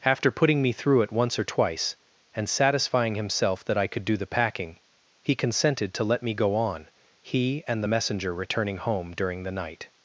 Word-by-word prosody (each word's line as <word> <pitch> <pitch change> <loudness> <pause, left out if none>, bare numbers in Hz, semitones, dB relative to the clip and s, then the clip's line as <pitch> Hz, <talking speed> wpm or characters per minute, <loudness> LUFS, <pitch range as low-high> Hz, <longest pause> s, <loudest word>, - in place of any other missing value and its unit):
After 130 0 +4
putting 155 -4 +4
me 125 - +3
through 130 +1 +4
it 105 - -5
once 120 +2 +1
or - - +1
twice, - - 0 0.4
and 105 -1 -4
satisfying 130 -4 +3
himself 100 -2 0
that - - 0
I 100 - +3
could 95 - -6
do 110 0 +1
the 100 - -5
packing, 95 -6 -1 0.4
he 140 - +1
consented 120 -5 +1
to - - -1
let 120 +3 0
me 115 -2 -1
go 105 -1 +1
on, 100 -8 -2 0.3
he 130 +4 -1
and 115 -3 -2
the 105 - -1
messenger 105 -4 0
returning 100 +3 -2
home 90 -4 -4
during 90 0 -3
the 95 - -6
night. 85 -4 -8
110 Hz, 195 wpm, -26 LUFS, 95-125 Hz, 0.4 s, After